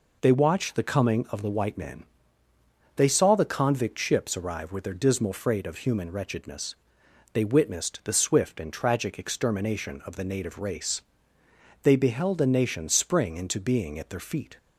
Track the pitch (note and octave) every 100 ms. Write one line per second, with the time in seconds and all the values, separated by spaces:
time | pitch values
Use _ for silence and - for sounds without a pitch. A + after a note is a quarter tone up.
0 | _ _ C3 B2+ D3 F#3+ - - - D3
1 | A#2 A2+ - G#2+ G#2+ G#2 G#2 G2+ D2+ B1+
2 | - _ _ _ _ _ _ _ _ -
3 | C#3 - F#3+ G#3 D#3+ - C#3 C3+ A2+ -
4 | - B2+ - F#2 F2 E2+ F2 F#2+ G2 F#2
5 | C3+ A#2+ G#2+ F#2 C3 G#2+ F2+ E2 C3 G#2+
6 | E2+ G2 F#2+ E2+ D2 C#2+ - - _ _
7 | _ _ _ A2+ G#2+ C#3+ - F2 - -
8 | - - - D3+ F#2 - D#2 - B2 A#2
9 | G#2 - - - B2 G2 G#2+ G#2+ - C#2+
10 | - E2 F#2+ G2 E2+ - G2+ E2 - -
11 | _ _ _ _ _ _ _ _ C#3+ C3+
12 | C3+ A#2 F#3 F3+ C3 B2+ B2 - D#2 -
13 | - F3 G2 D#2+ F#2 G#2+ G2 B2 E2 D2+
14 | - F2+ - D#3+ G#2 - _